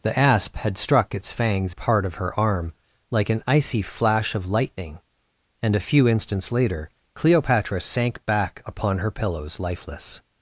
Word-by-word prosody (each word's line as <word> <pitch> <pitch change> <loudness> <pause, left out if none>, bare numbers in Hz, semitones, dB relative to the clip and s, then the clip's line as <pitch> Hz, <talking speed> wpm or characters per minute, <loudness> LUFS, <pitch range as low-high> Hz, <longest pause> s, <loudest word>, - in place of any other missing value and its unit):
The 110 - -2
asp 130 -8 +4
had 105 -3 -4
struck - - +3
its - - -3
fangs 95 -6 -2
part 105 +2 0
of 90 -4 -5
her 90 +2 -6
arm 90 -6 -1 0.4
like 105 0 0
an 110 0 -1
icy 130 -6 +4
flash 110 +3 0
of 95 -4 -5
lightning, 95 - -4 0.6
and 110 -2 0
a 105 - +1
few 135 +4 +3
instants 105 -3 0
later 120 -11 -1 0.2
Cleopatra 125 - +2
sank 120 -1 +4
back 105 -4 -2
upon 95 -3 -3
her 110 +4 -3
pillows 85 -7 -5
lifeless. 90 -1 -7
105 Hz, 160 wpm, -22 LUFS, 95-115 Hz, 0.6 s, asp